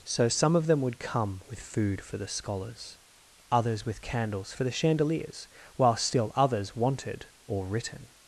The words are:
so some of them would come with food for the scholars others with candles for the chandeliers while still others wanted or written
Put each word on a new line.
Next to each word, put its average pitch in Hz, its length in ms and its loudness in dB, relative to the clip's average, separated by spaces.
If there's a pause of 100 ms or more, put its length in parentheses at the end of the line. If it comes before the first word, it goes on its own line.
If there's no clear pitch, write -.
so - 240 2
some 156 280 4
of 165 100 4
them 156 160 4
would 127 180 -2
come 101 480 -2
with 110 120 -12
food 101 420 -2
for - 160 -10
the 101 100 -6
scholars - 720 -8 (540)
others 113 340 2
with 110 160 -4
candles 107 520 -4
for - 100 -2
the 127 80 0
chandeliers 156 760 0 (280)
while 120 200 6
still 113 400 0
others 123 400 2
wanted 123 520 -2 (200)
or 95 200 -2
written 117 420 -4 (180)